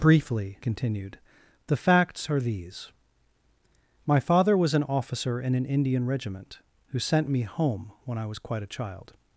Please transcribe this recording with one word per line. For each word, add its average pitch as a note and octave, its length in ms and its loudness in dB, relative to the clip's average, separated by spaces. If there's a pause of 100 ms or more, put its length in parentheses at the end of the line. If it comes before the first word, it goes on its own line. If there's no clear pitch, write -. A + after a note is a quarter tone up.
"Briefly," B2 560 4
continued, G#2 640 -4 (480)
"the D3 100 0
facts F3+ 540 2
are C#3+ 80 0
these. G2 520 -6 (1160)
My D3 120 4
father F#3 380 4
was D#3+ 160 2
an D3+ 80 4
officer C3 580 -4
in B2+ 140 0
an B2+ 120 0
Indian C3 380 0
regiment G#2+ 580 -6 (260)
who B2 120 -4
sent D#3 300 0
me B2+ 140 0
home G#2 480 -2 (120)
when A#2+ 140 -6
I A2 80 -6
was G#2+ 140 -8
quite A2 240 -6
a G2+ 100 -14
child. F#2+ 400 -10 (220)